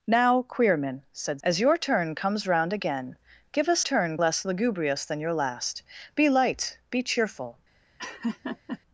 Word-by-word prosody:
"Now, 245 +3 +5
Queerman," 155 - +1
said 145 -2 -6
"As 180 +1 +2
your 285 +8 +5
turn 175 - 0
comes 200 +2 -2
round 170 0 +2
again, 140 -11 -4 0.3
give 300 +2 0
us 345 +1 +4
turn 170 - +1
less 165 +1 +2
lugubrious 180 - -1
than 155 -2 -5
your 165 +2 -2
last. 135 -5 -3 0.3
Be 300 0 +5
light; 260 -2 +1
be 250 0 -1
cheerful!" 195 - -2
185 Hz, 140 wpm, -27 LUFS, 155-245 Hz, 0.3 s, Now